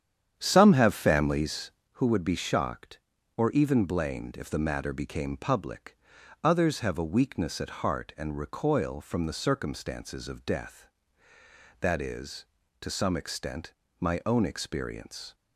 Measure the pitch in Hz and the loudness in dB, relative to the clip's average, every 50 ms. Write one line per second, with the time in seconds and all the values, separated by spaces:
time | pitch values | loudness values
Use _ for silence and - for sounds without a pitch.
0 | _ _ _ _ _ _ _ _ - - - 185 208 214 165 131 120 107 - - | _ _ _ _ _ _ _ _ -4 4 8 10 10 10 10 10 6 6 4 4
1 | - 101 80 76 73 71 71 73 78 76 - - - - _ _ _ _ _ - | 4 4 6 6 4 2 2 0 -2 -2 -4 -10 -12 -14 _ _ _ _ _ -2
2 | 135 120 113 98 82 92 87 - - - - 104 69 62 58 - - _ - _ | 0 2 2 2 0 0 -2 -2 -2 -2 -2 -2 -2 -2 -6 -12 -18 _ -20 _
3 | _ _ _ _ _ _ _ - 113 117 - 147 147 135 143 123 101 80 90 87 | _ _ _ _ _ _ _ 0 0 2 4 2 4 4 4 2 2 2 0 -2
4 | 78 71 65 58 58 62 60 - 69 - - 78 78 78 76 71 67 71 69 69 | -2 -2 -4 -6 -8 -10 -10 -12 -8 -4 -2 0 0 0 -2 -2 -2 -4 -4 -4
5 | 71 - - 82 71 69 69 - - - 135 104 92 65 55 - _ - _ _ | -8 -6 -6 -6 -4 -4 -6 -6 -2 -2 -2 -2 -2 -10 -12 -12 _ -20 _ _
6 | _ _ - - - - - _ - 151 175 175 170 160 131 - 120 101 80 85 | _ _ -20 -20 -20 -20 -16 _ 2 2 4 4 2 2 0 0 -2 -2 -2 -2
7 | 82 78 82 117 139 - - - 82 69 - - 73 - - - - 104 76 62 | -4 0 2 2 2 2 0 -4 -4 -4 -4 -8 -8 -8 -6 -4 -2 -2 -2 -2
8 | 60 - - - 78 76 73 71 73 - - - - 151 151 127 80 65 65 76 | -6 -12 -12 -8 -8 -6 -6 -6 -8 -8 -8 -4 0 0 0 0 0 -2 -6 -10
9 | - - - 87 85 80 76 - - 139 139 - - 76 67 - - - 64 60 | -10 -6 -4 -2 -2 -2 -4 -4 -2 -2 -2 -2 -4 -8 -8 -8 -8 -8 -10 -10
10 | 62 - - 67 58 65 67 62 - - - 69 58 - - - - _ _ _ | -12 -12 -12 -12 -10 -10 -12 -10 -4 -4 -4 -4 -6 -12 -18 -20 -20 _ _ _
11 | _ _ _ _ _ _ - - - - - - - - _ _ - 90 85 76 | _ _ _ _ _ _ -20 -20 -20 -20 -20 -20 -20 -20 _ _ 0 0 0 0
12 | 69 65 60 60 67 71 - - - _ _ _ _ _ _ _ - - - - | -2 -6 -6 -8 -10 -12 -14 -16 -18 _ _ _ _ _ _ _ -10 -8 -4 -2
13 | 104 95 87 78 - - - - - 71 64 80 - - _ _ _ _ _ _ | 0 0 0 -2 -4 -6 -10 -8 -8 -8 -8 -8 -12 -14 _ _ _ _ _ _
14 | 87 85 87 85 - 107 117 120 101 73 - - - - - 71 64 58 55 57 | -2 -2 -2 -2 0 0 2 2 0 0 -2 -8 -10 -6 -6 -6 -6 -6 -10 -12
15 | 53 - - - - - _ _ _ _ _ | -14 -16 -16 -16 -16 -18 _ _ _ _ _